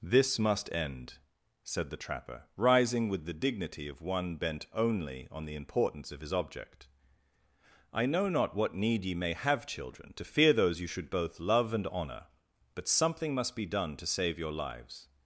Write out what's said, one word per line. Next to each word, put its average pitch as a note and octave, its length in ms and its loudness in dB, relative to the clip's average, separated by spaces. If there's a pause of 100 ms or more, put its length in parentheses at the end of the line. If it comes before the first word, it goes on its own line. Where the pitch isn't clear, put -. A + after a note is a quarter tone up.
"This A#2+ 360 4
must G#2+ 340 0
end," C#2 460 -4 (440)
said D#2 280 -4
the D2 100 -8
trapper, B1+ 460 -8 (100)
rising A#2+ 500 4
with F#2 180 -2
the E2 100 -4
dignity F2+ 520 -4
of C#2 140 -10
one F2+ 340 -2
bent D#2 380 -4
only F2 560 0
on D#2 160 -8
the D2+ 80 -8
importance D2 580 -2
of C#2+ 100 -10
his D#2 120 -4
object. - 540 -4 (1040)
"I A#2 140 0
know F3 200 2
not C#3+ 280 0
what G#2 180 2
need G#2+ 320 2
ye F#2 80 0
may E2+ 200 0
have, C#3 340 0
children, - 460 -10
to - 100 -10
fear D3+ 300 6
those F2+ 260 4
you F2 80 -2
should E2 240 -6
both F2 280 -2
love A2 320 2
and G#2+ 140 -2
honour, D2 400 -4 (480)
but - 140 -6
something D#3+ 480 0
must B2 200 -2
be G#2+ 120 -2
done E2+ 300 0
to F2+ 100 -8
save E2+ 320 0
your D#2 140 -2
lives. B1 540 -8 (180)